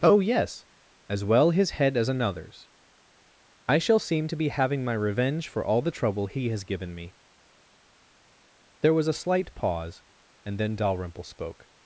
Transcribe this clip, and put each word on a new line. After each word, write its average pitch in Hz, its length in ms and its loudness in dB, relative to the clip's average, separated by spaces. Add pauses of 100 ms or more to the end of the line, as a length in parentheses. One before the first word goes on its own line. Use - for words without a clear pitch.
"Oh, 202 160 8
yes; 202 460 -2 (440)
as 101 140 -2
well 117 260 6
his 185 220 2
head 139 260 2
as 117 120 2
another's. 101 600 -4 (960)
I 135 100 2
shall 220 220 4
seem 156 280 -2
to 160 80 -4
be 151 140 -2
having 135 340 0
my 123 100 -2
revenge 120 540 0
for - 160 -4
all 110 180 2
the 160 100 -2
trouble 101 360 -2
he 123 220 -4
has 107 140 -4
given 90 300 -6
me." 85 200 -12 (1700)
There 156 120 6
was 160 140 2
a 156 60 0
slight 185 420 -2
pause, 85 480 -4 (420)
and 101 140 -6
then 107 160 0
Dalrymple 92 480 -2
spoke. - 480 -12 (140)